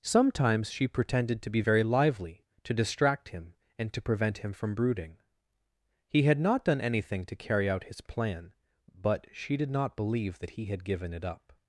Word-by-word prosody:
Sometimes 130 - +4
she 135 - 0
pretended 120 -2 0
to - - -7
be 115 0 +2
very 110 +1 +5
lively, 115 - +1 0.2
to 125 - -3
distract 140 +5 +2
him 85 -1 -13 0.2
and 110 -2 -4
to 125 - -4
prevent 110 -3 0
him 100 -1 -7
from 105 +1 -4
brooding. 115 -9 -1 0.9
He 150 - +5
had 150 +1 +5
not 230 +10 +3
done 155 -6 +3
anything 105 -6 -2
to - - -10
carry 100 -2 0
out 95 -1 -1
his - - -14
plan, 95 -7 -5 0.4
but 105 +4 -1
she 145 - -3
did 150 -2 -1
not 140 -2 -2
believe 105 -4 -2
that 85 - -10
he 110 0 -8
had 100 -2 -6
given 90 -3 -4
it 85 +2 -8
up. 85 -2 -9
110 Hz, 190 wpm, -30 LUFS, 100-130 Hz, 0.9 s, very